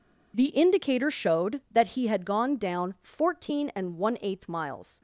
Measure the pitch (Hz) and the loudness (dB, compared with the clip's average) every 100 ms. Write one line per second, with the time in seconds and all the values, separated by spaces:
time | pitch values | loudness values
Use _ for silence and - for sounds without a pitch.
0 | _ _ _ 202 277 269 349 370 - 254 | _ _ _ 0 2 6 4 4 2 0
1 | 285 - 180 165 180 269 _ 226 220 254 | 0 0 2 2 0 -4 _ 2 2 0
2 | 233 208 180 208 254 269 196 180 180 196 | -2 -2 -2 -2 0 -2 -2 -2 -4 -6
3 | - - 330 349 - 294 294 202 185 165 | -20 -2 -2 0 -4 -4 -4 -4 -6 -2
4 | 208 240 202 190 - 165 147 104 - - | -2 -2 -6 -6 -6 -6 -6 -8 -12 -12